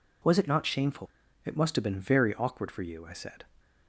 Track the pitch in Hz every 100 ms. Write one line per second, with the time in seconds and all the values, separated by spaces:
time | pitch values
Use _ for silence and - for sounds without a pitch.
0 | _ _ 160 175 165 147 - - 139 -
1 | - _ _ _ - 151 156 139 104 95
2 | 95 131 113 101 123 - 98 - 87 82
3 | 85 92 - - - _ _ _